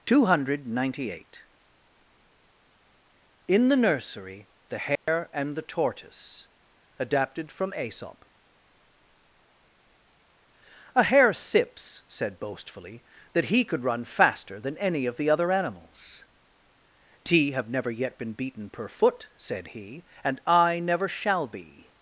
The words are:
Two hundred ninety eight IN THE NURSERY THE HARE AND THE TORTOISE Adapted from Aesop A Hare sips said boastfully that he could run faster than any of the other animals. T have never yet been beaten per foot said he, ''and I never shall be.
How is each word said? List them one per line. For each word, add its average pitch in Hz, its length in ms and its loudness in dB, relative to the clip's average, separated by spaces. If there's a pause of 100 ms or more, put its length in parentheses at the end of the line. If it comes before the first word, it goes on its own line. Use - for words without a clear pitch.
Two 269 220 6
hundred 143 420 2
ninety 127 420 -4
eight - 340 -14 (2000)
IN 226 200 6
THE 277 80 6
NURSERY 107 720 0 (220)
THE 110 100 -6
HARE 160 520 -2
AND 143 240 -4
THE 156 60 -6
TORTOISE - 880 -6 (500)
Adapted 139 540 -2
from 190 260 -6
Aesop - 480 -6 (2750)
A 240 80 6
Hare 240 300 6
sips - 760 0
said 101 320 -4
boastfully 101 640 -12 (300)
that 165 120 2
he 226 180 4
could 131 200 -4
run 120 200 -2
faster - 560 0
than 139 180 -6
any 170 280 -2
of 120 120 -4
the 147 100 0
other 170 240 2
animals. - 720 -6 (1000)
T 147 280 4
have 127 160 -4
never 123 220 -2
yet 117 280 -6
been 113 140 -6
beaten 107 380 -8
per 107 180 -10
foot - 480 2
said 92 320 -2
he, 110 380 -14 (180)
''and 135 220 -2
I 170 340 4
never 175 280 0
shall 185 400 -2
be. 82 540 -16